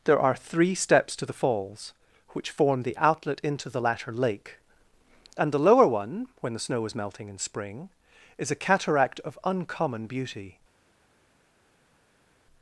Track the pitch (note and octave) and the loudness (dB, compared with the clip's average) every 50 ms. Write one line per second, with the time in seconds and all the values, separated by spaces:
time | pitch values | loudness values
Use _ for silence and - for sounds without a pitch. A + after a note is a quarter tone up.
0 | _ - D3+ - - C3 B2+ - - - - E3 E3+ F#3 F#3+ - - - E3 C#3 | _ 4 4 6 4 2 2 0 -6 -4 2 2 2 2 2 -2 4 6 6 6
1 | - - - - C#3+ - - - - C3+ A#2 G2+ G2 G2 G#2 - - - _ _ | 6 2 -8 -8 -8 -8 -4 0 0 2 2 0 -2 -6 -12 -16 -18 -18 _ _
2 | _ _ _ _ _ _ - - - - - - D#3 C#3 C3+ B2+ A#2 B2 - - | _ _ _ _ _ _ -12 -10 -10 -8 0 2 2 2 2 0 -2 -6 -2 2
3 | D#3 D3+ D#3+ - - D#3 C#3 - - D3+ D3 C3+ - C#3 A#2 B2+ A#2 A#2 A2+ A2 | 2 2 2 2 -4 -6 -6 -4 -4 -4 -4 -4 -8 -6 -6 0 0 0 0 -2
4 | - - A2+ A#2 C3 A#2+ G2+ - _ - - _ _ _ _ _ _ _ _ _ | -6 -10 -4 0 0 0 0 -4 _ -20 -20 _ _ _ _ _ _ _ _ _
5 | _ _ _ _ _ - - - E3+ D3+ C#3 C#3+ D3 F#3+ A#3 C4+ A#3 D#3+ A#2 G#2 | _ _ _ _ _ -18 -4 -4 -2 0 0 4 6 6 8 8 8 6 4 0
6 | G2+ A2 D#3 A3 B3+ - _ _ - C3 A2+ G#2+ - - C3+ A#2 A2 G#2+ - A#2 | -4 -6 -8 -10 -10 -12 _ _ -8 -6 -6 -6 -6 -4 -4 -2 -4 -4 -6 -6
7 | G#2 G2+ - - A2 G#2 G2 F#2+ - - - A2+ G2+ G2+ G2+ B2 F3 G3 _ _ | -8 -8 -8 -12 -14 -14 -10 -10 -10 -8 -8 -8 -10 -8 -10 -14 -16 -18 _ _
8 | _ _ _ - - _ _ - D#3 B2 C#3+ - - - G3 F#3+ - - D3+ C#3+ | _ _ _ -20 -20 _ _ -8 -4 -4 -4 -4 2 2 2 2 2 0 2 2
9 | C3 B2+ - - - D3+ - - - F#3+ F#3+ F#3 E3 - - - E3+ D3 A#2 A2 | 2 2 -2 -12 -14 -14 -14 -6 -4 -4 -4 -4 -6 -8 -4 -4 -4 -4 -4 -6
10 | A2+ G#2 A#2+ C3 C3 B2 - A2+ G2 F#2 - _ _ _ _ _ _ _ _ _ | -8 -8 -6 -8 -8 -8 -10 -14 -14 -16 -18 _ _ _ _ _ _ _ _ _
11 | _ _ _ _ _ _ _ _ _ _ _ _ _ _ _ _ _ _ _ _ | _ _ _ _ _ _ _ _ _ _ _ _ _ _ _ _ _ _ _ _
12 | _ _ _ _ _ _ _ _ _ _ _ _ | _ _ _ _ _ _ _ _ _ _ _ _